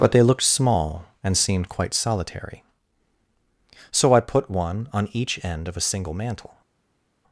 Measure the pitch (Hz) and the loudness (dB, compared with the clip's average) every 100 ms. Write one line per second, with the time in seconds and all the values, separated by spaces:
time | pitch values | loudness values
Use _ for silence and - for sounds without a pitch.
0 | 127 123 120 127 - - 131 98 78 80 | 6 6 6 4 0 2 2 2 -2 -8
1 | - _ 98 92 - 92 90 - 92 - | -14 _ -2 0 0 0 -2 -4 -4 -4
2 | 113 107 85 - - - _ _ _ _ | -2 -2 -4 -10 -14 -16 _ _ _ _
3 | _ _ _ _ _ _ _ - - - | _ _ _ _ _ _ _ -20 -6 2
4 | 143 120 117 135 - 92 85 98 117 104 | 6 6 6 0 0 -4 -2 -6 -4 -4
5 | 104 117 120 - 92 80 85 87 - 98 | -2 -4 -4 -4 -6 -6 -8 -4 -4 -4
6 | 87 85 117 104 - _ _ _ _ _ | -6 -6 -6 -8 -12 _ _ _ _ _
7 | _ _ _ | _ _ _